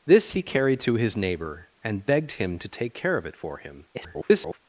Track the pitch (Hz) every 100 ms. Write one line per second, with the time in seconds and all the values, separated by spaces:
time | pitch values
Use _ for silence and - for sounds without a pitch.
0 | - 208 - - - 135 135 131 - 117
1 | 117 104 95 85 80 76 - _ 113 101
2 | 98 147 151 - 95 87 101 - 120 -
3 | 180 156 82 - 82 69 - 71 - -
4 | - - - - 82 -